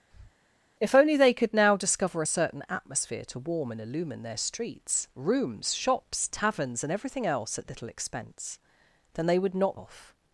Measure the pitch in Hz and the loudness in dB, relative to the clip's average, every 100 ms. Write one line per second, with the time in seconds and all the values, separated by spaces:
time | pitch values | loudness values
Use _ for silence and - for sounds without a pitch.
0 | _ - - _ _ _ _ _ 208 262 | _ -20 -20 _ _ _ _ _ 6 8
1 | 302 294 262 240 226 214 208 196 190 - | 8 8 6 6 2 6 6 4 2 0
2 | 185 165 156 - 160 139 - 185 - 131 | -2 -2 -2 0 -2 -2 -10 -10 -6 -6
3 | - 107 113 127 139 170 127 113 110 143 | -4 -8 -8 -10 -4 -4 -4 -6 -6 -6
4 | 170 110 113 113 - - 233 - - - | -6 -8 -8 -6 -6 -6 -8 -8 -4 -4
5 | - - 143 269 180 110 - - - 262 | -4 -4 0 2 0 -4 -6 -2 0 0
6 | _ - - - 208 208 135 120 143 196 | _ -6 -6 -2 -2 0 -4 -4 -2 -4
7 | 269 269 208 135 107 - - 135 117 - | -4 -4 0 -2 -2 -8 -8 -10 -10 -10
8 | - 127 113 - - - _ _ _ _ | -8 -8 -10 -14 -14 -14 _ _ _ _
9 | _ - 165 180 190 185 190 - - - | _ -2 2 4 2 0 -2 -2 -16 -20
10 | - _ _ | -20 _ _